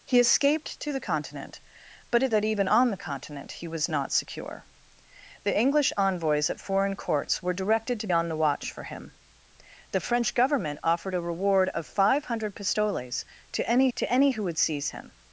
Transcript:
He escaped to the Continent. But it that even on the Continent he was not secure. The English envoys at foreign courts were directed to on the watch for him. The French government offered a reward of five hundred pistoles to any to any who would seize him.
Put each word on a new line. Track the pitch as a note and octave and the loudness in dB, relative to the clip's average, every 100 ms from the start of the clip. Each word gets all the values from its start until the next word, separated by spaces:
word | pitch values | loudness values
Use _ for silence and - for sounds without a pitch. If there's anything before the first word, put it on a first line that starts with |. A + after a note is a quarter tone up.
He | - B3 | 4 4
escaped | A#3+ - C#4 D#4 - - | 4 4 2 2 -4 -8
to | D4 | -4
the | C4+ - | -4 -2
Continent. | D#3 D3+ C#3+ - - - - - - - | -2 -2 -10 -12 -14 -20 -20 -20 -20 0
But | A#3+ | 2
it | B3+ | 4
that | G#3+ | 2
even | G#3+ G#3 F#3+ | 2 0 2
on | A3 B3+ | 4 4
the | G3+ | 0
Continent | E3 C#3 - F#3+ - | -6 -8 -8 -10 -10
he | - E3+ | -10 -8
was | D#3+ E3 | -6 -2
not | D3+ C3+ | -2 0
secure. | - - - - - - - _ - _ - - - | -4 -4 -10 -8 -10 -16 -20 _ -20 _ -20 -20 -6
The | G#3 | -2
English | F#3+ B3 D4 C4+ - | 2 4 2 0 0
envoys | G3 F3+ D#3+ D3+ D3+ | 0 2 2 2 0
at | - | -4
foreign | - G3 G3 | 0 0 0
courts | G3 - D3 - - | -2 0 -2 0 -4
were | F3+ | -2
directed | F3+ F#3+ A3 A3 A#3 | -2 0 0 0 -4
to | G3 | 0
on | E3+ E3+ | 0 0
the | D#3 | 2
watch | D#3 C#3+ - | 2 0 -6
for | - | -10
him. | C3+ A2 C3+ - _ _ _ _ - - - | -10 -10 -12 -18 _ _ _ _ -20 -20 -4
The | F#3+ | -4
French | - A#3+ A#3 | 0 0 0
government | - C4 C#4 D#3+ D3 | 2 2 2 0 -2
offered | E3 E3+ G3 | 0 0 0
a | F#3 | -2
reward | E3+ E3+ G3 F#3+ F#3 | -2 0 4 4 4
of | - D#3 | 0 -4
five | - G3 C#4 | 2 4 4
hundred | - A3+ G#3+ | 0 -4 -4
pistoles | - G3+ - G#3+ D#3+ B2 - - - - | -6 -4 0 0 -2 -4 -10 -10 -20 -10
to | - - | -6 0
any | B3 C4 - | 2 2 0
to | - | 0
any | B3+ C#4 | 4 4
who | A3 | 2
would | F#3+ E3 | -2 -2
seize | - D3 - | -2 -2 -6
him. | - - - _ | -8 -14 -20 _